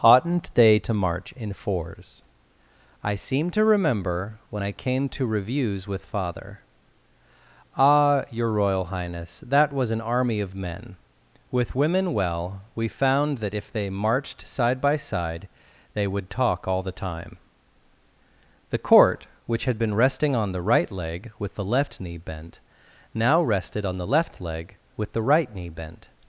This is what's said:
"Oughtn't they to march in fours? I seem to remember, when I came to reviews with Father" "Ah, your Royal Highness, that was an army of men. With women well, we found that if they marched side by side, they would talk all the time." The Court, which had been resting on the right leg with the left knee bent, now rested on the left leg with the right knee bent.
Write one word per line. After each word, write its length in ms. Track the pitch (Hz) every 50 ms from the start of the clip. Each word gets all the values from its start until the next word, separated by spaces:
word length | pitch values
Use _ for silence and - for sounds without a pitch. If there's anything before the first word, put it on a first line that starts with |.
| -
"Oughtn't 460 | 117 120 127 165 170 175 175 - - -
they 240 | 120 117 110 107 107
to 160 | - - 113
march 360 | 104 98 87 85 87 - - -
in 200 | - 113 104 98
fours? 680 | - - 107 98 87 82 85 87 87 90 - - - _ _ _ _ _ _ _ _ _ _ _ _ _ _ _ _ -
I 100 | 104 104
seem 380 | 101 - - 131 135 160 175
to 120 | - 214 214
remember, 760 | 220 214 202 190 151 117 104 87 90 87 87 95 107 110 - _ _
when 140 | 110 104
I 100 | 98 101
came 380 | 101 - - 127 127 131 139 131
to 160 | - - 131
reviews 640 | 113 110 104 95 104 127 147 131 107 98 98 92 101
with 160 | 98 95 -
Father" 540 | - - 101 92 87 82 - - 101 104 - _ _ _ _ _ _ _ _ _ _ _ _ _ _ _ _ _ - - - - _ _
"Ah, 460 | - 135 143 147 147 147 143 143 139 - -
your 180 | 120 113 117 113
Royal 360 | 107 104 101 98 95 95 92
Highness, 580 | 87 98 90 90 87 87 87 85 - - - -
that 280 | 120 135 143 151 143 143
was 180 | 139 127 110
an 80 | 113 113
army 400 | 107 113 120 127 127 120 113 104
of 160 | 101 95 95
men. 400 | 98 95 90 85 87 - - 95 - _ _ _ _ _ _ _ - _ _
With 240 | - 123 120 - -
women 380 | 127 143 160 175 190 190 180 139
well, 480 | 104 92 87 85 85 85 92 98 98 101 - _
we 120 | 117 113
found 520 | 110 - - 135 131 135 143 147 151 143 117
that 140 | 110 101 107
if 200 | 104 - - -
they 160 | 110 101 98
marched 580 | 98 98 104 110 120 139 139 - - - -
side 320 | - - - 120 120 131 127
by 160 | 139 143 151
side, 540 | 147 - - 110 90 85 82 82 82 - - _ _ _ - _ - _ _ _
they 140 | 107 104
would 220 | 98 92 101 95 -
talk 360 | - 123 131 110 92 87 -
all 160 | 95 95 95
the 120 | 92 95 -
time." 440 | - 101 92 82 82 82 - - - _ _ _ _ _ _ _ _ _ _ _ _ _ _ _ _ _ _ _ _ _ _ _ _ _ _
The 80 | -
Court, 500 | - - - 226 214 127 92 - - - - - _ _
which 180 | - 117 113 -
had 120 | 131 117
been 180 | 107 113 107 104
resting 380 | 104 120 131 - - 151 147 135
on 200 | 117 107 98 90
the 80 | 92
right 280 | 87 101 120 151 170 -
leg 400 | 104 92 85 82 85 87 107 110 -
with 180 | _ 107 95 -
the 100 | - 98
left 340 | 95 117 135 143 - - -
knee 180 | 92 87 85
bent, 440 | 82 85 85 80 78 80 82 - - _ _ _ _ - - - - - _ -
now 280 | 113 113 123 147 170
rested 420 | 165 123 104 92 - - - 107 95
on 140 | 95 92
the 100 | 92 90
left 320 | 92 127 160 170 - - -
leg 380 | 92 85 80 80 82 - - _ _ _ _
with 160 | - 107 -
the 100 | - 117
right 320 | 110 131 147 170 151 - 110
knee 160 | 95 87 87
bent. 400 | 82 82 80 78 67 - - - _ _ -